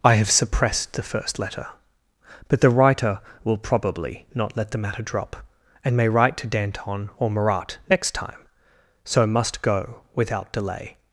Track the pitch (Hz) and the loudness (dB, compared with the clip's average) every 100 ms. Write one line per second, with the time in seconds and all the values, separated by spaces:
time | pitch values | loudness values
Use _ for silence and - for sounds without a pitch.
0 | 123 110 104 - 117 - 110 - - - | 6 6 4 2 2 2 0 0 -6 -8
1 | - 110 - - 95 - - - _ _ | -4 -6 -6 -6 -8 -8 -12 -18 _ _
2 | _ _ _ - - 135 135 120 135 131 | _ _ _ -20 -4 4 6 8 6 4
3 | 113 98 - - 110 107 - 117 104 85 | -2 -4 -10 -8 -2 -2 0 0 0 -4
4 | 71 - _ 123 107 117 107 110 104 - | -8 -10 _ -4 -4 -4 -6 -4 -6 -8
5 | 110 104 - - - _ _ _ 127 120 | -6 -6 -6 -14 -18 _ _ _ -2 2
6 | 113 113 127 - 110 107 101 - - 101 | 4 4 4 2 -4 -2 -2 -6 -8 -8
7 | 104 - 117 104 107 95 - - - 185 | -8 -4 -2 2 2 0 -4 -16 0 0
8 | - - - - _ _ _ _ _ _ | 0 -6 -10 -14 _ _ _ _ _ _
9 | - 131 110 113 117 - 117 101 - - | -2 0 2 2 -2 -4 -2 -2 -4 -14
10 | _ - 110 107 95 - 98 90 - _ | _ -4 -4 -4 -6 -6 -6 -8 -12 _
11 | _ | _